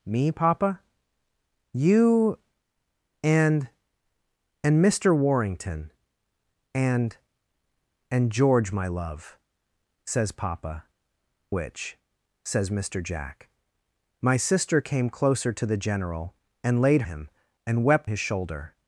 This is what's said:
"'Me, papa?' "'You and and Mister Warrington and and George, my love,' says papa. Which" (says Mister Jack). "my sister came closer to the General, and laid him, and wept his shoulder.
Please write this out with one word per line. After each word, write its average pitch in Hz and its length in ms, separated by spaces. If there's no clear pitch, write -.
"'Me, 123 280
papa?' 170 480
"'You 220 680
and 156 460
and 151 180
Mister 190 340
Warrington 98 760
and 127 440
and 123 220
George, 120 400
my 95 160
love,' 82 500
says 110 280
papa. 82 540
Which" - 460
(says 98 240
Mister 98 320
Jack). 78 480
"my 127 160
sister 170 420
came 127 300
closer 127 440
to 120 120
the 107 120
General, 92 580
and 123 200
laid 139 200
him, 78 280
and 117 180
wept 147 260
his 107 140
shoulder. 82 540